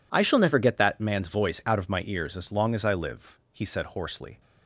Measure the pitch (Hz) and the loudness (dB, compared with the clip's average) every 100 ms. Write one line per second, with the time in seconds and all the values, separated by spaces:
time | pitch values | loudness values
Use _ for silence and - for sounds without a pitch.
0 | _ 170 208 269 180 139 117 - 101 - | _ 0 4 4 6 6 4 4 2 2
1 | 107 101 90 104 98 - - 107 92 95 | -2 0 -2 0 0 -2 -2 -2 0 -4
2 | 87 95 78 90 - 104 113 113 107 95 | -2 -4 -4 -8 -6 -2 0 0 0 -2
3 | 76 57 - _ _ - - 95 - 104 | -4 -10 -18 _ _ -8 -6 -4 -6 -8
4 | 82 - - - _ _ | -8 -10 -14 -18 _ _